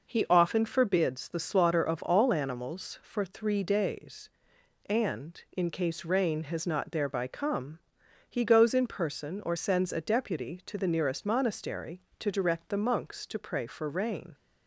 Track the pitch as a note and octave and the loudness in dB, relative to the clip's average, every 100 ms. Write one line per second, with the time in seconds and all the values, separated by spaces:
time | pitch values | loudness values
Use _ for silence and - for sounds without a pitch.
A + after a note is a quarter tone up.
0 | _ A3+ - F3 E3+ A3 A3 - A3 F3 | _ -2 6 6 6 2 0 2 2 4
1 | C#3+ C3 - E3+ - G3 E3+ E3+ D3+ E3 | 2 -2 -8 -6 0 4 4 4 0 -2
2 | - F#3 C4 E3 C3+ B2 B2 F#3 - - | 2 4 4 2 0 -4 -6 -8 -10 -14
3 | - - G3 - G#3+ G#3 F#3 G3+ F#3 - | -8 -6 -6 -4 -2 0 0 0 0 -4
4 | - - - _ _ _ _ _ - G#3+ | -12 -18 -20 _ _ _ _ _ -2 0
5 | G3+ A2 D3+ - - - F3 - F3 - | 0 -2 -8 -14 -8 -2 -2 0 -2 -2
6 | D#3+ F#3+ F3+ D#3 C#3+ E3 E3+ D#3 - D#3+ | 0 2 2 0 -2 -4 0 -2 -2 -2
7 | C#3+ B2+ B2+ - D4 G3+ C3 D#3+ _ _ | 0 -2 -4 -4 -2 -2 -4 -12 _ _
8 | _ - _ A#3+ A#3+ A3+ A3+ B3+ B3+ - | _ -20 _ -4 6 8 8 4 0 -2
9 | D#3+ - D3+ F#3+ - E3+ - F3+ F#3 - | -4 -2 -8 -6 -4 -2 2 2 2 -2
10 | D#3+ A#3 - E3+ A#2+ F#3 - F#3+ F#3 E3 | 0 -2 0 -6 -4 -8 -8 -2 0 2
11 | C#3+ C3 G3+ A#3+ B3+ - - F#2+ A2 F3+ | 0 -2 0 0 0 -2 -6 -6 -6 -12
12 | _ _ G#3 F#3+ F3+ E3 _ G3+ A3 G#3 | _ _ -2 0 0 0 _ -2 0 0
13 | C3 - - G#3+ - D3+ A#2 - D3+ D#3 | -2 -12 -8 -10 -4 -4 -4 -6 -4 -2
14 | A3+ F3 - - _ _ | -4 -6 -8 -20 _ _